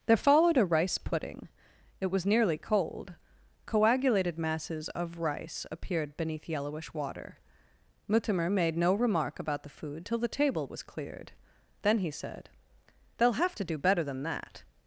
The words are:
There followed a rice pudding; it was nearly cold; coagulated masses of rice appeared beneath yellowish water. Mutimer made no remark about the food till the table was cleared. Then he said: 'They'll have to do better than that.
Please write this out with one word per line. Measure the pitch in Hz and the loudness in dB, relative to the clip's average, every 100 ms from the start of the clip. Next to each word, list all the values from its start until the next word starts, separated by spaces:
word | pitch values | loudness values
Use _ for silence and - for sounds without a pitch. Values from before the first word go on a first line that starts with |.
| - | 4
There | 220 | 4
followed | - 294 339 294 | 8 6 6 4
a | |
rice | 185 160 180 - | 4 2 0 -2
pudding; | - 160 - - - _ _ _ - _ | -2 -4 -4 -10 -16 _ _ _ -20 _
it | 190 | -2
was | 185 | 0
nearly | 175 220 208 156 | 2 4 4 0
cold; | - 214 165 - - 175 _ - - _ | 0 0 0 -6 -12 -16 _ -20 -20 _
coagulated | - 214 214 262 262 208 175 160 | 0 4 6 6 4 4 2 -2
masses | 160 160 - 156 151 | -2 -2 -4 -8 -6
of | - 170 170 | -6 -6 -2
rice | 165 - - - - | -4 -2 -8 -10 -10
appeared | - - 170 147 147 | -8 -4 -2 -4 -4
beneath | 160 156 - | -4 -6 -6
yellowish | 151 143 151 - | -6 -4 -8 -8
water. | 156 139 - - - - _ _ _ _ _ - | -6 -6 -6 -12 -16 -20 _ _ _ _ _ 0
Mutimer | 220 226 185 170 | 0 2 0 0
made | 202 165 | 2 0
no | 160 175 | 2 2
remark | 202 240 180 135 - | 2 2 0 -2 -4
about | - 147 | -6 -6
the | 139 | -8
food | - 151 151 180 | -12 -10 -8 -4
till | 226 | -2
the | 233 | -2
table | - 285 175 139 | 0 0 0 -4
was | - | -8
cleared. | - - 143 - - - - _ _ _ | -10 -8 -8 -10 -14 -18 -20 _ _ _
Then | 208 220 | 0 2
he | 175 | 0
said: | - 131 - - - _ - _ _ _ - | -4 -10 -10 -14 -20 _ -20 _ _ _ 2
'They'll | 240 | 2
have | 214 359 - | 4 -2 -2
to | |
do | 175 156 | -4 0
better | 180 190 | 2 2
than | 139 131 | 0 -4
that. | 151 135 - - - _ | -4 -6 -8 -18 -20 _